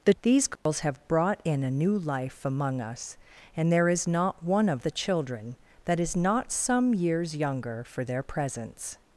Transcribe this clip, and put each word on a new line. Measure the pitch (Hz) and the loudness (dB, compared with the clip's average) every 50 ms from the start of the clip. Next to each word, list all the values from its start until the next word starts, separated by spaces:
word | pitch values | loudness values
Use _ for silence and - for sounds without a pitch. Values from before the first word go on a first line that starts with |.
| _ | _
The | 208 196 - | 4 4 4
these | - 226 254 277 262 - | 4 4 4 4 4 0
girls | - - _ 156 151 - | -6 -4 _ -2 -2 0
have | - 151 135 - _ - | -2 -4 -4 -4 _ 0
brought | 165 160 165 190 208 - - | 0 2 2 0 -2 -2 -2
in | 165 151 139 | 0 0 0
a | 135 131 | 0 0
new | 131 139 156 190 208 208 | 0 0 2 2 0 0
life | 165 151 139 131 131 135 - - - | -2 -2 -4 -4 -4 -6 -10 -6 -4
among | 139 135 139 143 135 131 127 | -4 -2 -2 -2 -2 -2 -4
us, | 117 110 120 - - - - - - - - - - - - | -6 -8 -10 -10 -12 -14 -16 -18 -20 -20 -20 -20 -20 -10 -4
and | 160 160 165 | 0 2 4
there | 170 170 170 175 | 4 6 4 4
is | 175 175 - 175 | 2 2 0 0
not | 170 170 180 190 - - | 0 0 0 -2 -2 -4
one | 165 170 190 208 214 196 | -2 0 2 2 4 2
of | 147 120 | 0 0
the | - 160 | -2 -4
children, | - - - - 185 165 143 127 123 110 104 120 123 _ - _ - - _ | -4 -2 -2 0 0 0 0 -4 -8 -8 -8 -12 -14 _ -18 _ -20 -8 _
that | - 175 165 | -2 0 0
is | 175 165 - | 0 0 0
not | 180 175 190 214 247 - - | 0 2 2 2 0 -2 -4
some | - - - - 247 247 247 247 233 | -6 -4 0 0 2 2 2 2 2
years | 185 175 170 165 165 175 165 156 | 2 2 0 0 0 -2 -4 -4
younger | 147 151 143 135 131 123 120 113 113 120 | -2 -2 -2 -2 -4 -4 -6 -8 -8 -10
for | - - - 127 | -8 -8 -6 -4
their | 113 127 131 139 | -4 -4 -4 -6
presence. | - - 160 143 135 - 120 113 - - - - - - - _ _ _ | -4 -4 -4 -4 -2 -4 -8 -10 -12 -12 -12 -14 -14 -14 -16 _ _ _